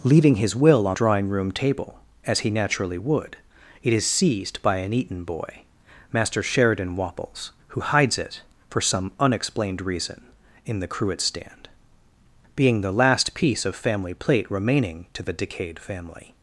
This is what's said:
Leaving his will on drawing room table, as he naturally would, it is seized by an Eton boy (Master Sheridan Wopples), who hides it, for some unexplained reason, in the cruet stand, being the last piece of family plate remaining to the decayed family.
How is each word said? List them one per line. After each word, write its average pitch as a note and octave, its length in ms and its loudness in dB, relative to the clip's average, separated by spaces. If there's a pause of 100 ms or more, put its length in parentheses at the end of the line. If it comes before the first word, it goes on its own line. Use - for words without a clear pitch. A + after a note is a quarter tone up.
Leaving C#3+ 340 8
his G#2 180 0
will C3 320 6
on F#2 100 0
drawing G2+ 380 2
room G2 220 0
table, - 480 -4 (260)
as A2 140 -2
he A2+ 100 -2
naturally G2 480 -2
would, A2+ 400 -4 (460)
it A#2+ 100 2
is A2 140 2
seized A2 560 0
by G2 160 2
an F#2+ 160 -4
Eton F#2 320 -4
boy - 400 -10 (440)
(Master A2+ 320 -2
Sheridan G2+ 540 2
Wopples), - 560 -8 (160)
who - 140 -8
hides D3 360 2
it, - 220 -10 (300)
for - 100 -2
some F#2+ 400 -2
unexplained G#2 640 0
reason, F2+ 400 -6 (420)
in G#2+ 160 -6
the F2 80 -4
cruet F#2+ 320 -4
stand, - 480 -8 (880)
being B2 240 4
the F#2+ 120 -2
last B2+ 420 2
piece B2+ 320 0
of F#2 100 -2
family G2 380 -4
plate A2 360 0
remaining G2 600 -2
to - 100 -12
the F#2 120 -6
decayed E2+ 440 -8
family. F2 540 -12 (100)